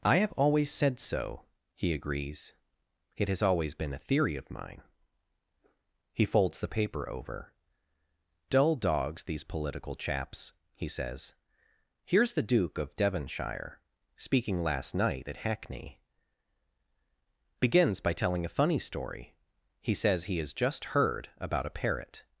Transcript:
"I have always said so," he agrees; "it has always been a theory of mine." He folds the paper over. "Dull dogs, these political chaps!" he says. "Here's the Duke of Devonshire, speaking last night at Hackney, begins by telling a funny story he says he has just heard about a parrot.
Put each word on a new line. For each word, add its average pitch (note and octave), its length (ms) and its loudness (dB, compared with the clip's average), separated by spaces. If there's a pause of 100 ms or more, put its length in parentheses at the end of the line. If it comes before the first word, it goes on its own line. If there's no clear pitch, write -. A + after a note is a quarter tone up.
"I A#2+ 140 4
have G3+ 160 2
always D3 380 2
said C#3 280 2
so," A1+ 460 0 (300)
he E2+ 180 0
agrees; C#2+ 600 -4 (640)
"it G2+ 120 0
has F#2+ 140 2
always E2 320 2
been C#2+ 180 -4
a - 140 -10
theory C3 280 2
of C2+ 160 -10
mine." G1+ 300 -10 (1300)
He A2 140 2
folds G2 340 2
the F2 80 -4
paper G#2 400 -4
over. A#1 460 -8 (960)
"Dull C#3+ 260 4
dogs, D#2+ 480 0
these D2+ 200 -4
political D2 520 -4
chaps!" - 580 -4 (200)
he - 140 -6
says. C2 480 -4 (680)
"Here's A#3 300 2
the C#3+ 100 0
Duke G2+ 340 2
of D2+ 180 -4
Devonshire, B1+ 880 -4 (340)
speaking G2+ 480 0
last D2 320 0
night F2+ 320 0
at C#2+ 100 -8
Hackney, - 640 -6 (1600)
begins B2 400 6
by F2 140 2
telling F2+ 300 0
a - 160 -2
funny D3+ 200 2
story - 560 -6 (440)
he - 140 -2
says F#2+ 320 2
he F#2 140 0
has D2+ 140 -2
just - 320 -2
heard D2+ 520 0
about D2+ 280 -4
a - 60 -6
parrot. - 520 -4 (160)